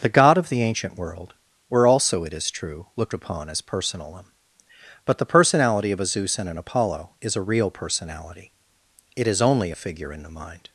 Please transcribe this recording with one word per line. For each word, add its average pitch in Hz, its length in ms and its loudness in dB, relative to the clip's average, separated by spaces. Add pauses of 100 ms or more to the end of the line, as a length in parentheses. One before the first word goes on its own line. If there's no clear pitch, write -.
The 131 80 0
god 143 300 8
of 175 100 -4
the 123 140 0
ancient 110 340 -2
world 85 380 -10 (340)
were 123 160 6
also, 123 380 4
it 78 100 -6
is 78 160 -6
true, 80 460 -10
looked 113 180 -2
upon 78 380 -8
as 78 100 -6
personal; 90 640 -8 (800)
but - 140 0
the 135 80 0
personality 120 680 4
of 95 80 -2
a 98 60 -2
Zeus 98 340 -4
and 98 80 -6
an 82 100 -8
Apollo 85 640 -4
is 110 160 -6
a 104 60 -2
real 104 300 0
personality: 80 840 -10 (600)
it 123 100 -2
is 104 160 2
only 117 300 4
a 80 40 -6
figure 78 380 -8
in 76 100 -12
the 78 80 -16
mind. 82 300 -14 (140)